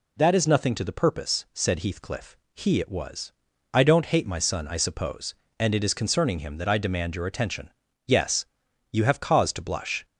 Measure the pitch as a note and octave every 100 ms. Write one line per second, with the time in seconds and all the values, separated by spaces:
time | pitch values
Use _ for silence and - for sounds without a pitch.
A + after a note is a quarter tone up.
0 | _ - D#3 F#3 D3+ D3 C3+ A#2 F#2 -
1 | E3 - - - - - - E2 F#2+ -
2 | - C#2 - _ _ - G#3 C3 - F2+
3 | C2+ - - _ _ _ _ B2+ C3+ E3
4 | - E3 - E2+ - F2 D2+ E2+ - -
5 | D#2+ - - - _ _ A2+ G#2 G2+ -
6 | G#2+ - D#3 E2+ D2+ D2+ F2 G#2+ G2 F2+
7 | E2+ E2+ F2 - G#2+ - C2+ _ _ _
8 | - A#2 C#2 - - _ _ _ _ G#2+
9 | A2 C#3+ - D3+ F2+ - F2 E2+ - -
10 | -